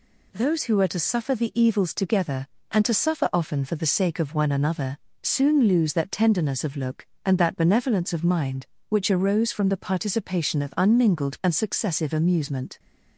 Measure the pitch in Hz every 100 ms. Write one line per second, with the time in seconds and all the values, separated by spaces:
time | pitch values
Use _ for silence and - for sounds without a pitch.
0 | _ _ _ 185 262 320 - 208 190 175
1 | - 240 - 233 226 240 233 208 180 -
2 | 190 202 170 135 139 - _ 214 208 220
3 | 311 311 - 175 165 143 135 156 160 -
4 | 185 160 147 151 147 143 147 165 135 143
5 | - - - - 277 302 220 180 156 -
6 | - - 220 185 147 131 147 143 131 -
7 | - - - 180 185 180 170 220 262 202
8 | 175 160 170 175 135 135 - - _ 208
9 | 190 180 196 208 226 - 196 190 - 185
10 | 208 220 - 180 156 147 143 - 190 240
11 | 233 170 139 139 180 - 214 - 196 156
12 | 151 156 170 175 143 135 127 - _ _
13 | _